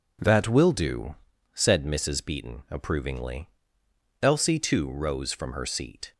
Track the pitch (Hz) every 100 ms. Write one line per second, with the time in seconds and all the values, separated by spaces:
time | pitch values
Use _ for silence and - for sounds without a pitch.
0 | _ _ 104 107 101 120 175 139 76 60
1 | 57 78 _ _ _ - - 90 71 76
2 | - 69 - 73 58 60 - 71 - 78
3 | 67 64 64 64 85 _ _ _ _ _
4 | _ _ 131 151 - 160 - 117 69 67
5 | 76 67 67 - 65 67 64 - - -
6 | -